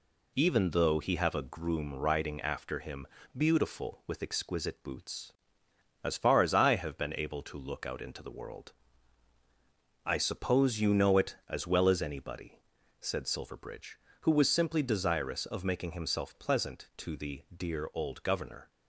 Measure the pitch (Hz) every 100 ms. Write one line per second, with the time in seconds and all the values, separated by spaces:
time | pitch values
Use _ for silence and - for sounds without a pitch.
0 | _ _ _ - 170 127 92 85 82 78
1 | 85 85 85 78 65 82 85 80 73 67
2 | 76 78 76 76 73 71 - 73 78 69
3 | 67 - - 123 156 160 107 - 62 -
4 | - 82 - - - 85 82 - 71 67
5 | - - - _ _ _ _ _ _ _
6 | 80 - 117 131 87 92 135 104 80 73
7 | 76 73 76 73 - 76 67 67 65 64
8 | 64 65 65 60 57 50 - _ _ _
9 | _ _ _ _ _ _ _ _ _ _
10 | 87 85 - - - 131 135 107 107 101
11 | 101 95 - - - 78 85 90 92 92
12 | 78 71 65 58 - - _ _ _ _
13 | - 78 67 - 64 - - 53 - -
14 | _ _ - 151 147 - 165 165 127 104
15 | 87 82 65 65 - 104 92 92 87 85
16 | 80 - 71 _ - 139 71 67 - -
17 | - 76 76 69 - 87 87 80 76 82
18 | 76 64 - 95 73 57 - _